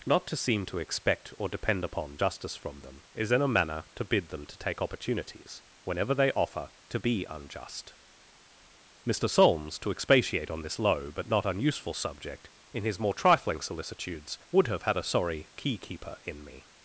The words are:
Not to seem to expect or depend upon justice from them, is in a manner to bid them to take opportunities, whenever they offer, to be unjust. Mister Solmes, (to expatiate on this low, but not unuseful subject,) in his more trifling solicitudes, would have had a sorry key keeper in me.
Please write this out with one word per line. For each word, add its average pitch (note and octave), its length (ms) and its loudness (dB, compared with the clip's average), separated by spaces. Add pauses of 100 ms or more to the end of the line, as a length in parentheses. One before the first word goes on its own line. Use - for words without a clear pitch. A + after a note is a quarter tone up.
Not D#3 220 4
to - 100 -2
seem G#2+ 300 2
to F#2 120 -2
expect - 580 -2
or G#2 100 -4
depend G2 360 0
upon D2+ 340 -4
justice - 400 -2
from C#2+ 260 -8
them, C2+ 220 -16 (100)
is A2 200 0
in B2+ 80 4
a C#3+ 80 2
manner D#2+ 340 2 (120)
to A2 100 -4
bid F#2+ 240 2
them D2 160 -8
to - 120 -16
take - 240 -4
opportunities, - 800 -4 (220)
whenever F#2+ 320 0
they C3+ 160 4
offer, E2 400 0 (180)
to A#2 100 -4
be A2 300 2
unjust. - 680 -12 (1080)
Mister A#2 220 0
Solmes, F2 540 4
(to G#2+ 100 -2
expatiate F#2+ 600 2
on D#2+ 100 -4
this D#2 160 -6
low, D#2+ 320 2
but - 180 -8
not G#2+ 200 2
unuseful G#2 480 0
subject,) - 560 -8 (240)
in A2 100 -2
his G#2 160 -2
more G#2 140 2
trifling G#2 480 4
solicitudes, - 760 -8 (140)
would F3 160 4
have F#2+ 140 -2
had G2+ 160 0
a F2 60 -2
sorry F2 520 0
key B2+ 220 -4
keeper - 460 -10
in D2+ 200 -10
me. C2+ 220 -16 (200)